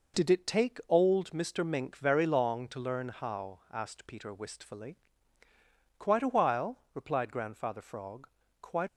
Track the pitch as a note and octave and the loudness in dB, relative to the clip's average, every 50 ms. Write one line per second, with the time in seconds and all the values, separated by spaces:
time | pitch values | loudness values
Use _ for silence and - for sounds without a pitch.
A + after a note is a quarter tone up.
0 | _ _ _ - E3+ D#3+ F3+ F3+ _ - - G#3+ A#3+ B3 _ - - - E3+ E3+ | _ _ _ 0 4 4 4 2 _ -2 0 2 0 0 _ -12 -2 4 4 6
1 | F#3 F#3 F#3+ F#3+ F3+ - E3 D#3+ E3+ - - - F3 E3 D#3 C3+ C3 C3 - - | 6 6 4 2 0 -2 -6 -6 -6 -4 -2 -2 -2 0 0 -2 -4 -6 -10 -2
2 | C3 C#3 C#3 D3+ E3 E3 D3+ C3 B2 A#2 A#2 A#2+ B2 A#2+ - C3 B2 B2+ B2+ B2+ | 2 2 4 4 4 4 2 2 2 2 0 -4 -6 -10 -10 -6 -4 -4 -4 -4
3 | B2+ B2 A2+ - C3 A#2+ G#2+ G2 G2 F#2+ F#2+ - _ _ F2+ G2+ A2 - - - | -6 -8 -10 -8 -6 -6 -6 -6 -8 -10 -14 -18 _ _ -8 -8 -8 -8 -10 -18
4 | - - A#2+ G#2+ - G#2+ G2+ F#2+ G#2+ G2+ - - - - - G#2 A2 C3 F3+ _ | -18 -16 -16 -12 -12 -12 -10 -10 -10 -12 -12 -18 -16 -16 -14 -12 -12 -14 -14 _
5 | _ _ _ _ _ _ _ _ _ _ _ _ _ _ _ _ _ _ _ _ | _ _ _ _ _ _ _ _ _ _ _ _ _ _ _ _ _ _ _ _
6 | - G3+ G#3 A#3 C#4 C4 B3 A3+ F3+ C3+ A#2+ A#2+ D3 G#3+ C4 _ _ _ _ C#3+ | 2 4 4 4 4 2 4 4 6 6 4 2 0 -4 -6 _ _ _ _ -14
7 | _ - D#3 C3 B2 A2 - B2+ A2+ G#2+ A2 - - A2+ G2+ G#2+ - - - A2 | _ 0 0 0 0 -2 -4 -6 -6 -6 -6 -6 -6 -6 -6 -8 -12 -10 -10 -10
8 | G2 G2 G#2 B2+ C3+ _ _ _ _ _ _ _ - - - E3+ F3+ F#3+ _ | -8 -10 -12 -14 -18 _ _ _ _ _ _ _ -18 -6 -4 -4 -4 -2 _